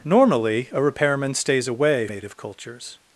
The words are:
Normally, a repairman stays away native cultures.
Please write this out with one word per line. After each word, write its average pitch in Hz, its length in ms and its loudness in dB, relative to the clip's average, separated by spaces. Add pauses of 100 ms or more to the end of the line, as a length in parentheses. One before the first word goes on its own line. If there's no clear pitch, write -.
Normally, 131 680 4
a 139 100 -2
repairman 139 520 0
stays 131 340 -2
away 127 400 0
native 101 280 -12
cultures. 117 640 -16 (180)